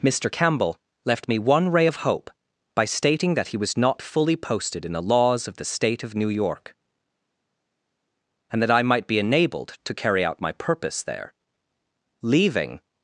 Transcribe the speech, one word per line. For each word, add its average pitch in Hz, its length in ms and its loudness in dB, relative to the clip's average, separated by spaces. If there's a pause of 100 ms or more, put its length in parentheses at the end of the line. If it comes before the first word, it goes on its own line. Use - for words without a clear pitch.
Mister 131 280 0
Campbell 113 500 0 (280)
left 120 220 -2
me 113 120 2
one 143 320 2
ray 165 160 4
of 160 200 0
hope 107 260 -2 (440)
by 110 100 2
stating 156 500 0
that 120 140 -2
he - 80 -6
was 101 200 -2
not 123 260 2
fully 160 340 0
posted 95 480 -6
in 85 80 -6
the 85 100 -4
laws 123 460 2
of 98 80 -14
the - 80 -12
State 117 400 -2
of 110 100 -12
New 107 140 0
York, 104 460 -4 (1800)
and 113 100 0
that 113 100 4
I 120 100 6
might 123 260 2
be 107 120 2
enabled 110 640 0
to - 80 -8
carry 98 300 0
out 82 180 -2
my 80 100 -2
purpose - 500 -4
there. 50 320 -10 (880)
Leaving 117 580 2 (240)